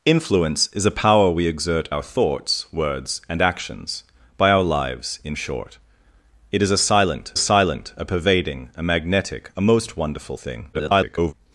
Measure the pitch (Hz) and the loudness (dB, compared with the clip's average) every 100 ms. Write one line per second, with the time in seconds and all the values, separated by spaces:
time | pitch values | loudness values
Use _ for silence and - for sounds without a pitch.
0 | - 160 - 95 80 76 - 104 98 - | 4 2 2 2 2 -2 -4 0 0 2
1 | 107 107 95 85 85 78 85 82 78 73 | 4 6 4 2 0 -2 -2 -2 -2 -6
2 | 71 - 92 67 - - - 80 76 67 | -4 0 0 0 -4 -6 -6 -4 -2 -4
3 | 65 - - 85 90 - - 50 - - | -8 -10 -8 0 0 0 -12 -12 -12 -12
4 | _ _ _ - 98 98 90 73 65 64 | _ _ _ 2 4 4 4 0 -2 -6
5 | - - 76 73 - 64 - - _ _ | -10 -12 -10 -10 -6 -8 -10 -18 _ _
6 | _ _ _ _ _ 101 98 98 - 104 | _ _ _ _ _ -2 2 2 2 2
7 | 95 78 - - - 104 92 69 - - | 2 -2 -6 -6 2 4 4 -2 -10 -12
8 | 82 90 87 92 80 67 64 76 82 85 | -4 0 2 2 0 -8 -14 -6 -2 0
9 | 80 98 - 62 - - 101 113 113 - | 0 -2 -2 -12 -12 0 2 2 0 -4
10 | 76 73 - 65 - 57 62 - 76 98 | -4 -4 -10 -10 -8 -10 -8 -6 2 2
11 | - - 85 - _ | 2 0 -2 -4 _